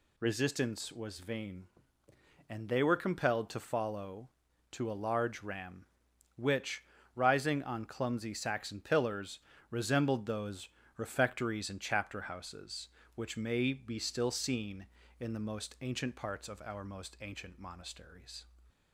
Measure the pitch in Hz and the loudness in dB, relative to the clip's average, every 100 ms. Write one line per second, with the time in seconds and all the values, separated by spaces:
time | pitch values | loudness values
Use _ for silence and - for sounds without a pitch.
0 | _ _ 117 113 147 - 123 107 - 117 | _ _ 0 2 0 2 0 -2 -8 -8
1 | 110 90 90 113 107 92 92 _ _ _ | -8 -8 -6 -6 -6 -10 -14 _ _ _
2 | - - _ - - 107 110 120 147 170 | -20 -20 _ -20 -12 -8 0 4 6 4
3 | 190 180 131 113 107 117 - 117 107 104 | 4 4 4 4 0 -6 0 0 0 -2
4 | 98 95 127 _ _ _ _ - 117 101 | -6 -10 -14 _ _ _ _ -4 -2 0
5 | 110 117 117 110 104 98 92 92 92 _ | 2 4 2 0 -6 -6 -8 -12 -20 _
6 | _ _ _ - 123 135 - - - - | _ _ _ 0 2 2 0 -8 -10 -20
7 | - 120 127 139 147 143 131 117 107 - | -14 6 6 8 4 2 0 -4 -6 -2
8 | 123 120 110 101 117 107 - 101 - 156 | 0 0 -2 -2 -2 -2 -4 -10 4 4
9 | 117 101 98 - - - _ 117 110 139 | 4 -2 -6 -12 -18 -20 _ -2 4 6
10 | 143 127 107 107 104 95 - _ - - | 6 4 2 -2 -2 -6 -12 _ -18 -8
11 | 110 - 123 - 117 107 98 98 - 107 | -2 4 4 4 0 0 -4 -6 2 2
12 | 98 104 98 90 - 98 101 - - - | 2 -6 -8 -8 -10 -12 -10 -12 -12 -20
13 | - - 113 - 110 120 127 135 120 110 | -14 -8 -4 -2 2 4 4 2 -4 -4
14 | - - 120 - - 123 107 95 95 - | -2 2 2 2 0 0 -2 -8 -12 -20
15 | - - 117 110 107 107 - - 127 120 | -20 -8 -4 -2 -2 -4 -6 -6 -4 -2
16 | 127 - 110 98 - 101 113 101 98 95 | -2 -4 -6 -4 -8 -10 -8 -8 -8 -8
17 | 95 - 104 101 92 87 95 87 85 - | -10 -12 -10 -10 -12 -12 -12 -10 -12 -14
18 | - 90 - - - - - _ _ | -16 -18 -14 -16 -16 -20 -20 _ _